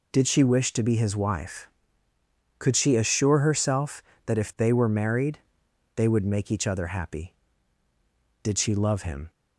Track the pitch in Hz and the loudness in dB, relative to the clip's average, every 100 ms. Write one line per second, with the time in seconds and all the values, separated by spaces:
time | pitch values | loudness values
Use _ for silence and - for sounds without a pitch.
0 | _ 135 127 - 131 127 123 - 113 113 | _ 0 2 2 4 2 0 -2 0 0
1 | 110 101 101 90 - - - _ _ _ | 0 0 -2 -4 -8 -16 -20 _ _ _
2 | _ _ _ _ _ _ 135 123 143 113 | _ _ _ _ _ _ -2 2 2 2
3 | 110 - 139 147 151 147 - 135 143 - | 2 2 2 4 2 0 0 -2 -4 -10
4 | _ _ - 110 104 - 113 120 117 107 | _ _ -4 -2 -2 0 2 2 2 0
5 | 107 120 143 151 _ _ _ _ _ - | 0 -2 -4 -6 _ _ _ _ _ 0
6 | 113 113 98 101 - 107 110 95 85 92 | 2 2 2 -2 -2 -4 -2 -4 -4 -6
7 | 80 78 90 _ _ _ _ _ _ _ | -8 -10 -12 _ _ _ _ _ _ _
8 | _ _ _ _ 110 98 - 101 104 104 | _ _ _ _ -4 -2 -2 0 0 -2
9 | 87 69 85 _ _ | -6 -10 -12 _ _